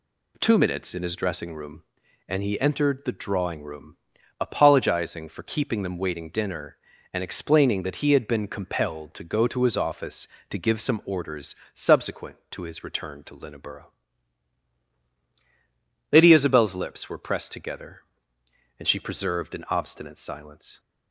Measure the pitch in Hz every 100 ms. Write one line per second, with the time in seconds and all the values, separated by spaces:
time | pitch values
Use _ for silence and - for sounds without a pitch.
0 | _ _ _ _ - 220 104 71 - 92
1 | 87 - 92 85 85 78 73 80 _ _
2 | _ _ - 95 101 104 147 147 147 131
3 | - 98 - 98 90 80 73 71 76 -
4 | _ _ _ _ - - 147 139 110 87
5 | 85 82 80 - - - 143 110 92 87
6 | 92 82 82 104 104 82 73 _ _ _
7 | _ 90 92 - - 151 135 98 92 -
8 | 147 139 110 113 104 - 95 - 104 80
9 | 76 - 85 107 120 - 123 104 80 -
10 | 78 - - - _ 98 110 113 - 110
11 | - 95 82 76 71 - - - - 147
12 | - - 76 - _ - 85 82 82 -
13 | 80 71 - 71 76 73 73 71 - _
14 | _ _ _ _ _ _ _ _ _ _
15 | _ _ _ _ _ _ _ _ _ _
16 | _ 156 170 160 135 120 107 92 82 -
17 | - 82 - 95 - - 80 73 78 85
18 | _ _ _ _ _ _ _ _ - -
19 | - 95 98 87 80 82 - 90 82 -
20 | 76 73 - 73 73 76 - - _ _
21 | _